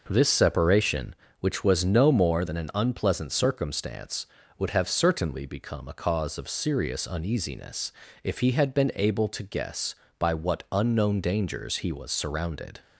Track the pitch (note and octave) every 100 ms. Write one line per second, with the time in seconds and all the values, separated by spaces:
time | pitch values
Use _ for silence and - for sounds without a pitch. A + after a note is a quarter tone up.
0 | - G2+ C#3+ - F2+ F2 E2 G#2 - C#2+
1 | A1+ - _ _ F#2+ - G2+ F2 F2+ G#2+
2 | C#3+ B2+ E2+ E2+ E2+ E2 D#2 G2+ A#2+ A#2+
3 | G#2 F2+ D2 - C3 - D2+ - B1 G#1+
4 | G1+ - - _ _ _ F#2+ F#2 F2+ -
5 | F3 F3+ F2 C#2 C#2 C#2+ - D2 C2+ -
6 | - E2 D2+ - C#2 - D3 C#3 D2 C2
7 | - E2 F2 A#2 E2 A#1 - - - -
8 | - - F#2 - B2+ C3 C#3 C3+ C#3 -
9 | G#2 G#2 G#2+ - G2 D#2 G1+ - - -
10 | _ _ E2 D#2+ E2+ D#2+ - G2 A#2 A2+
11 | G#2 G2+ F2 G#2 F#2 A1+ A1 - F2+ D2+
12 | B1+ - D2+ D2+ E2+ D2+ - - _